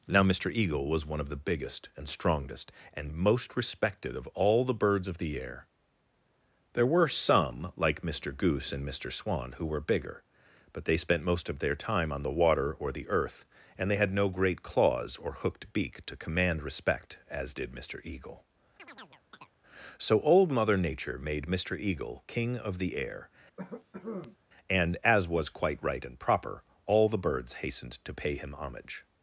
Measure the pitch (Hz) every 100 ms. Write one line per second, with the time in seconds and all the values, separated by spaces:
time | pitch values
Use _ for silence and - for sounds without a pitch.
0 | - 98 95 92 92 117 95 73 71 80
1 | 73 76 71 71 71 80 64 - - -
2 | 71 - 92 78 65 60 - - - -
3 | 73 78 98 120 - - 120 - 107 -
4 | 65 64 65 - 98 113 127 113 104 101
5 | 92 87 82 67 64 60 - _ _ _
6 | _ _ _ _ _ _ _ - 123 170
7 | 156 - - 120 71 60 85 - 80 78
8 | 85 76 - 69 90 69 - 69 69 -
9 | 62 - 107 80 64 65 80 76 76 98
10 | 78 - _ _ _ _ _ 82 82 80
11 | - 85 87 87 - 71 73 73 - 104
12 | 78 71 71 76 85 73 69 - 73 -
13 | - 95 67 - - - - - 95 101
14 | 101 98 101 92 95 85 - - 92 60
15 | 55 - 69 - 92 - - 107 69 -
16 | - - - 82 92 82 85 - - 76
17 | - - _ 71 67 69 64 62 - -
18 | 78 67 65 60 _ _ _ _ 262 247
19 | 180 - _ - - _ _ - - -
20 | - 110 - 180 185 127 110 98 82 67
21 | - 64 73 76 76 92 - 82 101 78
22 | 58 62 - - 117 123 - 92 92 71
23 | 60 50 - _ - - 185 - _ 190
24 | 220 196 151 _ _ - - 92 85 85
25 | 113 107 85 85 76 - 82 71 73 64
26 | 62 62 - 95 - 50 _ _ - 107
27 | 107 107 85 65 62 - 71 - 62 -
28 | - - 76 69 69 71 71 58 - -
29 | _ _